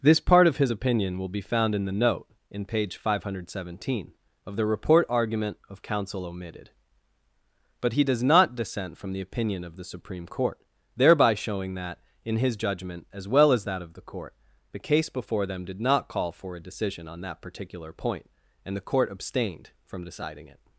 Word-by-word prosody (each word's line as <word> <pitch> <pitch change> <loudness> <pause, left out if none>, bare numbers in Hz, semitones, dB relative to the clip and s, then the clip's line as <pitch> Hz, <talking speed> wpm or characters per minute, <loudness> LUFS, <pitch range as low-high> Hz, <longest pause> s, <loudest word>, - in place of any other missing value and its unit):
This 155 +3 +8
part 180 +1 +8
of 170 - +2
his 140 -4 +3
opinion 110 -5 0
will 95 0 -4
be 100 +2 -5
found 110 +1 +1
in 100 - -1
the 95 - -4
note 110 -1 +1 0.2
in 100 0 -7
page 105 -2 -3
five 105 -2 -1
hundred 95 -3 -7
seventeen 95 - -6 0.3
of 100 - -10
the 110 - +1
report 110 +11 +4
argument 110 -3 -1
of 100 0 -16
counsel 100 -2 -4
omitted. 85 -1 -11 1.1
But 120 -2 +1
he 145 +3 +3
does 125 -3 0
not 160 -1 +7
dissent 100 -6 -5
from 95 -1 -9
the 95 - -4
opinion 95 0 -3
of 85 -1 -12
the 90 - -11
Supreme 90 -1 -10
Court, - - -2 0.4
thereby 145 -9 +8
showing 100 -3 -4
that, 90 -2 -7 0.3
in 110 0 -1
his 125 -1 +1
judgment 90 -5 -5
as 100 -1 -10
well 145 +4 +7
as 120 -5 +2
that 95 -2 -4
of 85 -2 -13
the - - -18
court, - - -11 0.4
the - - -9
case 155 0 +2
before 110 -5 -2
them 95 -2 -7
did 95 +4 -9
not 140 +3 +3
call 85 - -3
for 90 +1 -11
a 85 - -14
decision 95 -2 -5
on 85 +2 -12
that 95 -3 -9
particular 80 -3 -11
point, - - -5 0.3
and 95 +1 -5
the 95 - -11
court 130 -6 +1
abstained 100 - -4
from 90 -2 -10
deciding 80 -3 -10
it. - - -25
100 Hz, 200 wpm, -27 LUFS, 90-120 Hz, 1.1 s, This